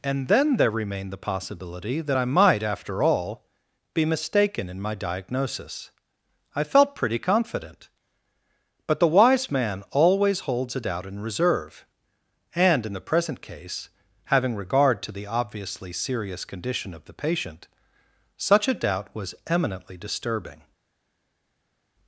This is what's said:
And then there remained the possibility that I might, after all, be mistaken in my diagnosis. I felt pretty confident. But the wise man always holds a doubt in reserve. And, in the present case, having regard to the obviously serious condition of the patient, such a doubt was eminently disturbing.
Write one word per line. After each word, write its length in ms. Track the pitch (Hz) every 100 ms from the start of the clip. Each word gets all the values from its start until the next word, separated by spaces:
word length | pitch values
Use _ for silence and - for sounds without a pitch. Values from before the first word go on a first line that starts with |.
And 240 | 139 139 131
then 300 | 233 302 220
there 140 | 123
remained 420 | 110 104 98 98
the 40 | 92
possibility 840 | - 95 - 87 90 87 101 143
that 160 | 147
I 100 | 131
might, 380 | 123 156 196 110
after 400 | 107 101 - 98
all, 420 | 147 117 90 110 _ _ _ _ _
be 100 | -
mistaken 640 | 156 156 - 208 208 156 90
in 120 | 92
my 140 | 104
diagnosis. 960 | 104 95 92 95 127 139 - 71 - - _ _ _ _ _ _
I 80 | 139
felt 320 | 151 254 285
pretty 240 | - 113 113
confident. 680 | - 214 226 107 80 - - _ _ _ _ _ _ _ _ _ -
But 140 | 151
the 80 | 165
wise 420 | 170 240 262 -
man 320 | 139 113 95 -
always 500 | 139 170 196 202 196
holds 360 | - 123 127 131
a 40 |
doubt 280 | 107 90 95
in 140 | 101
reserve. 680 | 110 110 175 113 76 - _ _ _ _ _ _ _
And, 320 | 165 185 143 107
in 60 |
the 80 | 98
present 400 | - 165 165 131
case, 480 | - 78 85 - - _ _ _
having 300 | - 139 123
regard 480 | 107 95 135 143 107
to 100 | -
the 140 | 101 101
obviously 680 | 117 113 107 95 - 92
serious 520 | - - 123 101 90
condition 480 | - 95 120 123 104
of 120 | 82
the 80 | -
patient, 560 | - 151 170 - 78 - _ _ _ _ _ _ _
such 320 | - 208 -
a 60 |
doubt 400 | 220 107 95 104
was 200 | 110 98 - -
eminently 500 | 175 131 92 - 90
disturbing. 680 | 104 - 117 110 87 76 _ _ _ _ _ _ _ _ _ _ _ _ _ _